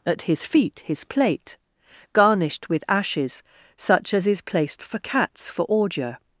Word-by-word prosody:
At - - -1
his - - 0
feet 310 -5 +1
his 155 -2 -4
plate, 275 0 -1 0.6
garnished 205 -7 +4
with 160 -3 -1
ashes, 170 -10 -1 0.3
such - - +2
as 200 -2 +2
is 205 -3 +2
placed 155 -5 -2
for 225 - -8
cats 265 +3 -1
for 170 - -3
ordure. 195 - 0
195 Hz, 150 wpm, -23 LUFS, 155-215 Hz, 0.6 s, garnished